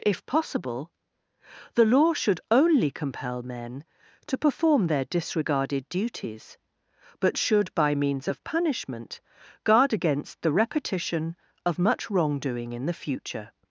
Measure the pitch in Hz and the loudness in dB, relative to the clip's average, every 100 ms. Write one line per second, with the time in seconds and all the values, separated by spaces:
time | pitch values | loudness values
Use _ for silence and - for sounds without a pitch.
0 | 208 185 - 302 - 208 135 120 160 _ | 0 -2 -2 -2 0 -6 -4 -8 -10 _
1 | _ _ _ _ - - - - 220 262 | _ _ _ _ -20 -20 -4 2 6 6
2 | 330 311 - 180 _ 240 330 294 151 - | 4 2 0 -2 _ 4 6 4 2 -2
3 | 143 - 131 123 123 123 120 131 - _ | -6 -4 -6 -6 -6 -8 -8 -10 -12 _
4 | _ _ - - 302 - 320 285 175 147 | _ _ -6 0 0 2 2 4 2 0
5 | 135 175 - 165 151 143 135 139 131 180 | 0 -2 -2 -4 0 0 0 -2 -4 -4
6 | 226 - 120 107 - - _ _ _ _ | -4 -6 -10 -10 -16 -20 _ _ _ _
7 | - _ 185 - - 208 190 - 147 147 | -20 _ -2 0 0 2 2 0 0 2
8 | 143 139 143 139 - 320 339 254 - 113 | 0 -2 -4 -6 -4 -2 -2 -2 -6 -10
9 | 117 - _ _ - - - 220 269 202 | -10 -16 _ _ -20 -6 4 4 4 2
10 | 165 139 - - 165 156 226 311 - 185 | 0 0 -4 -4 0 0 0 -2 -4 -6
11 | - 165 160 175 _ _ 175 165 180 - | -4 -4 -4 -8 _ _ -4 0 0 0
12 | - 196 151 143 135 120 120 120 139 170 | -2 0 0 0 -2 -4 -6 -4 -6 -6
13 | - 131 - 117 107 _ _ | -4 -6 -6 -10 -12 _ _